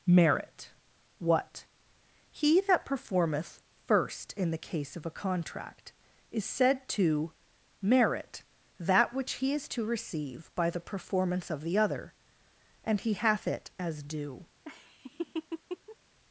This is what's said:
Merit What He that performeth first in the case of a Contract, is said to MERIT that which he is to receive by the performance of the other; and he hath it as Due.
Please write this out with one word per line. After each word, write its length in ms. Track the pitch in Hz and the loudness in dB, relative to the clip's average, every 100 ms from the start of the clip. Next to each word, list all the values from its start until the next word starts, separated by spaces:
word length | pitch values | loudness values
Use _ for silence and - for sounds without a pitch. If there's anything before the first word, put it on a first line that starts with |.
| - | 8
Merit 640 | 175 165 131 - - - _ _ _ _ _ | 8 8 4 -2 -16 -20 _ _ _ _ _
What 460 | 165 165 - - - _ _ _ _ _ _ | 2 2 0 -16 -20 _ _ _ _ _ _
He 280 | - 294 339 | -2 4 4
that 260 | 381 370 - | 4 0 0
performeth 720 | 262 - 185 165 151 - - _ _ | -6 0 0 2 -2 -6 -16 _ _
first 480 | - 202 131 - - | 2 2 2 -8 -12
in 140 | - 170 | -4 -2
the 80 | 160 | -2
case 380 | - 160 143 | -4 -6 -6
of 100 | 165 | -8
a 60 | 156 | -10
Contract, 800 | - 190 180 165 - - - - _ _ _ _ | -4 -2 -2 -4 -8 -10 -14 -20 _ _ _ _
is 140 | 233 | -6
said 420 | - - 254 277 - | -4 2 2 2 -2
to 440 | - 175 151 160 _ _ _ _ _ | 0 2 2 -2 _ _ _ _ _
MERIT 580 | 190 262 202 113 - - - _ _ _ | 2 4 4 0 -6 -16 -20 _ _ _
that 360 | 170 190 233 | 2 4 2
which 200 | 254 254 | -2 -6
he 180 | - 262 | -2 -2
is 160 | 285 - | -2 -4
to 160 | - | -4
receive 640 | 214 233 - 156 147 147 - - | -2 -4 -4 -6 -6 -8 -8 -2
by 140 | 170 | 0
the 100 | 165 | -2
performance 680 | - 196 - 185 185 180 - | -6 -10 -2 0 2 -2 -4
of 120 | 143 | -6
the 160 | 160 190 | 0 2
other; 360 | 208 143 - _ _ _ _ _ _ _ | 2 0 -8 _ _ _ _ _ _ _
and 200 | - 214 | -2 0
he 100 | 226 | 0
hath 340 | 202 226 214 - | 2 2 2 -2
it 260 | 139 - - | -4 -6 -6
as 240 | 175 151 | -6 -6
Due. 440 | 143 156 147 131 175 _ 302 - - - - - 339 320 - 330 _ 359 - 440 _ _ _ | -6 -6 -6 -10 -16 _ -20 -18 -20 -20 -20 -10 -6 -6 -8 -12 _ -12 -12 -20 _ _ _